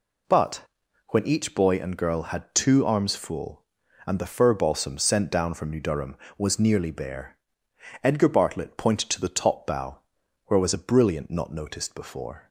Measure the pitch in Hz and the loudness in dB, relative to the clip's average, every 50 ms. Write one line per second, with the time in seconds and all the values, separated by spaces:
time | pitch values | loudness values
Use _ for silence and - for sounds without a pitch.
0 | _ _ _ _ _ _ - 156 92 - - - - _ _ _ _ _ _ _ | _ _ _ _ _ _ 4 4 4 0 -4 -16 -16 _ _ _ _ _ _ _
1 | _ _ - 110 101 - 151 160 - - _ - 95 95 92 92 - 92 90 - | _ _ 0 0 2 2 -2 -2 -2 -4 _ 2 4 4 4 2 -2 -6 -6 -4
2 | 87 85 82 82 78 - - 85 - _ _ - - 135 135 139 123 - 110 101 | -2 -2 -2 -2 -4 -6 -8 -8 -8 _ _ 0 4 4 4 4 4 2 2 0
3 | 101 98 - - - - 85 71 67 - - _ _ _ _ _ _ _ _ _ | 0 -2 -4 -6 -8 -8 -8 -8 -8 -10 -12 _ _ _ _ _ _ _ _ _
4 | - - 98 90 87 - - - 123 123 113 95 85 78 76 - - - 67 71 | -6 -4 -4 -4 -4 -8 2 4 4 4 4 4 0 0 0 -2 -6 -8 -6 -4
5 | - - 110 104 98 73 - 87 85 85 82 - 82 76 78 78 71 82 76 76 | -2 0 0 0 0 0 -2 -2 -2 -2 -6 -6 -8 -8 -6 -6 -4 -4 -4 -4
6 | 69 67 69 _ - - - - 101 98 - - 110 110 107 98 85 80 71 - | -4 -8 -12 _ -20 -20 -8 -4 -2 -2 0 2 2 2 2 2 0 -4 -6 -8
7 | 73 67 65 67 69 - _ _ _ _ _ _ _ _ _ _ - - - - | -10 -8 -8 -10 -12 -16 _ _ _ _ _ _ _ _ _ _ -20 -20 -20 -2
8 | - 131 147 143 185 147 - 104 90 80 - 95 80 - _ - - 117 110 101 | 0 0 4 4 2 4 6 4 2 4 0 -6 -10 -10 _ 0 2 2 2 2
9 | - - - - - 87 _ - - 113 - - - - 78 69 65 67 67 _ | -2 -6 -4 -4 -4 -4 _ 0 0 0 0 0 -6 -6 -4 -4 -6 -8 -12 _
10 | _ _ _ _ _ _ _ _ _ _ 104 95 92 87 - 87 - - 120 127 | _ _ _ _ _ _ _ _ _ _ 2 2 2 2 -2 -4 -2 2 4 4
11 | 120 101 82 73 65 - 85 85 69 - - 80 78 73 - - - - _ - | 6 4 2 -4 -6 -6 -6 -6 -6 -6 -8 -10 -10 -10 -10 -10 -10 -10 _ -14
12 | - - - 67 62 58 65 - _ _ | -16 -12 -12 -10 -10 -10 -12 -16 _ _